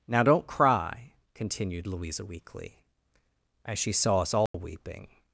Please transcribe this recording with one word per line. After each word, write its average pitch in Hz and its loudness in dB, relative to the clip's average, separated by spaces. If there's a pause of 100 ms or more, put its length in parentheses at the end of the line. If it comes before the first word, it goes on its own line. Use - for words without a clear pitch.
"Now, 120 4
don't 151 6
cry," 120 2 (200)
continued 95 -4
Louisa 87 -6
weakly, 82 -14 (840)
as 110 -6
she - -2
saw 98 2
us 87 -2
all 107 0
weeping. - -12 (240)